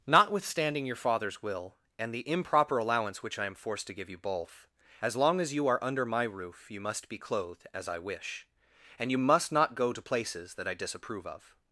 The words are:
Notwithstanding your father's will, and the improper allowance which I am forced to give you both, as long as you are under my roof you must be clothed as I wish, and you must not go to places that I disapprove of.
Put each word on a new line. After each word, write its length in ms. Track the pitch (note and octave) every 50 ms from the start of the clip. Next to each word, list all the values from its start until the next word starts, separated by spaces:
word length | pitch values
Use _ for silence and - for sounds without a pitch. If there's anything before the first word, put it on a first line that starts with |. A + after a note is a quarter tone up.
| _
Notwithstanding 760 | C#3 D3+ F3 G#3 G#3 G#3 G3 F#3+ - - E3+ D#3 D3+ D3 D3 C3+
your 100 | B2+ A#2+
father's 480 | - - B2+ A2+ A2 G#2+ G2+ - - -
will, 320 | G#2 G2 F2+ F2+ F#2 - _ _ _ _ -
and 140 | A2+ A#2 A2+
the 140 | A#2+ -
improper 520 | - D#3+ F3+ F3 - - D3+ D3 - C#3 B2
allowance 420 | A2 A2+ A#2 A#2 A2 G2+ F#2+ -
which 160 | - A2 -
I 80 | - G#2
am 100 | G2 F#2+
forced 320 | - - A2+ G#2 G2 -
to 60 | - G2
give 160 | F2+ F#2+ F2+
you 80 | F#2
both, 500 | F2 - G2+ F#2+ F2 E2+ - - - - _ _ _ _ - - -
as 160 | G#2+ B2 A2+
long 240 | B2 C#3 D#3 F3 F#3
as 120 | F3 D3 C#3+
you 140 | D3 D3
are 160 | C3 A#2+ - -
under 220 | B2+ C#3 C3 B2+
my 180 | A#2 A2+ A#2 A#2+
roof 480 | A2+ G2 F#2+ F2+ F2 F2 - - -
you 80 | A2 G2+
must 300 | G2+ G#2 G#2+ - - _
be 80 | A2+
clothed 500 | G2 - - A#2+ G#2 F2+ F2 F2 _ - - -
as 160 | F#2+ F2+ F2
I 100 | F2 E2+
wish, 480 | F2 G2 F#2 E2+ - - - - - _ _ _ _ _ _ _ - - -
and 140 | - A#2+ B2+
you 60 | C3
must 340 | C3 C3 C3+ D3+ E3+ - -
not 240 | D3+ D3+ D#3 - A#2+
go 180 | B2+ B2 B2 A#2
to 80 | A#2
places 540 | - - C3+ A#2+ A2+ - - F2 E2+ - -
that 140 | - F#2 F#2+
I 60 | F#2
disapprove 520 | E2 G2 F#2 - F#2 - - A2+ G2 E2+
of. 300 | E2+ D2 - - - _ _ _ _